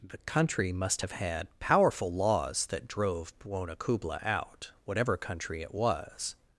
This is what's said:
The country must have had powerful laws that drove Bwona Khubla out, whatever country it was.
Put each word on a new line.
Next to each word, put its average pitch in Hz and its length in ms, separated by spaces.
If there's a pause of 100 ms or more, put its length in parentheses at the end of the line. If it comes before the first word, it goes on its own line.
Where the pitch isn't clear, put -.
The - 160
country 104 540
must 92 300
have - 140
had 85 340 (120)
powerful 143 540
laws 92 540
that - 200
drove 90 520
Bwona 92 360
Khubla 90 520
out, - 460 (140)
whatever 104 320
country 82 460
it - 100
was. - 640 (240)